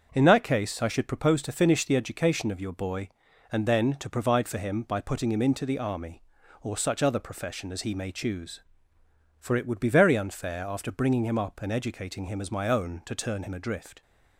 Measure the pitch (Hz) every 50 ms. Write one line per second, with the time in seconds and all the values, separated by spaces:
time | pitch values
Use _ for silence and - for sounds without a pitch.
0 | _ _ - 135 135 165 202 226 - - 139 107 101 - - - 117 113 - -
1 | 120 - 127 - - 156 160 143 - - - - 175 170 160 143 - - 139 131
2 | 113 - 143 - 165 170 156 - - 110 98 90 98 95 87 - 98 92 92 95
3 | 98 - _ _ _ _ _ _ _ _ - 110 107 113 117 110 110 131 143 139
4 | - 107 - 123 110 123 120 123 120 - - 98 95 101 98 110 117 - 104 101
5 | - - 139 - - 113 110 107 120 135 135 - 143 131 135 131 123 107 98 85
6 | 85 82 80 - - _ _ _ _ - - - - 110 107 - - 143 117 -
7 | 147 143 117 101 - - - - - 90 - - - 92 90 92 - 110 101 95
8 | 95 95 92 - - 120 101 90 82 - - - _ _ - _ _ _ _ _
9 | _ _ _ _ _ _ _ _ - - 123 123 - 120 117 - - 117 113 160
10 | 196 190 135 107 98 98 - - - 90 85 87 92 98 98 101 - 107 101 -
11 | 127 131 131 120 113 117 117 113 104 95 - - - 98 107 127 123 120 - -
12 | 101 90 - - 95 87 107 98 101 90 110 98 98 107 127 110 90 87 85 85
13 | - - 123 - - 120 107 98 90 98 95 90 90 117 107 87 - - - -
14 | _ _ _ _ _ _ _